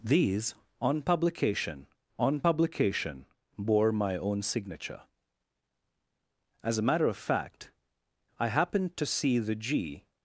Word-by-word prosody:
These, 110 - +2 0.3
on 150 +1 +1
publication 160 - 0 0.3
on 140 +1 +2
publication, 145 - +1 0.3
bore 110 +1 +3
my 100 -3 0
own 100 +2 -2
signature. 100 -6 -4 1.6
As 115 0 0
a 110 - 0
matter 155 +7 +3
of 105 - 0
fact, 95 - -3 0.7
I 115 +1 +1
happened 180 - +1
to 150 - -1
see 130 -4 +2
the 110 -1 -1
G. 110 - -3
110 Hz, 115 wpm, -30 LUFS, 100-150 Hz, 1.6 s, bore